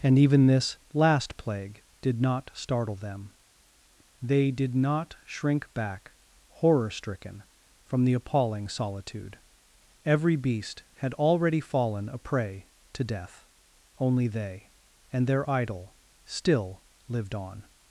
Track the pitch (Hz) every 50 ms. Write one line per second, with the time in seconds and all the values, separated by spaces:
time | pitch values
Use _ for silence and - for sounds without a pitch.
0 | - 135 131 135 143 139 143 139 135 131 131 131 - - - _ _ _ - 147
1 | 160 160 156 139 - - - - - 113 104 98 98 98 104 - _ _ _ _
2 | - 135 123 113 127 131 127 131 - - - - - - 131 120 117 - 101 95
3 | 107 104 98 98 101 101 _ _ _ _ _ _ _ _ _ _ _ _ _ _
4 | _ _ _ _ 123 120 139 139 139 139 127 127 135 127 123 131 131 139 147 156
5 | 170 - - - _ - - - - 147 147 147 - - _ 117 110 104 95 95
6 | _ - _ _ _ _ _ _ _ _ - - - 165 160 135 113 107 - -
7 | - 110 98 - - 107 95 101 - _ _ _ _ _ _ _ _ _ - 123
8 | 123 127 123 123 - - - 143 127 113 110 104 104 101 - - 113 101 98 98
9 | - - - 107 98 95 98 - _ _ _ _ _ _ _ _ _ _ _ _
10 | _ 156 151 151 160 170 165 143 127 131 117 107 101 - - - - _ _ -
11 | - 131 - - 147 156 170 170 170 165 160 160 - - - 135 123 113 107 101
12 | 101 113 135 131 _ - 147 131 113 101 95 98 - _ _ _ _ _ - -
13 | 131 113 113 95 87 - - - _ _ _ _ _ _ _ _ _ _ _ -
14 | 135 127 127 127 123 117 104 113 104 98 92 92 - _ _ _ _ _ _ _
15 | _ _ - 127 127 123 135 135 139 147 135 127 120 110 101 90 87 - _ _
16 | _ _ _ _ _ - - - - 185 160 120 98 92 92 - _ _ _ _
17 | _ - 120 117 107 95 110 104 95 92 95 101 - - _ _ _ _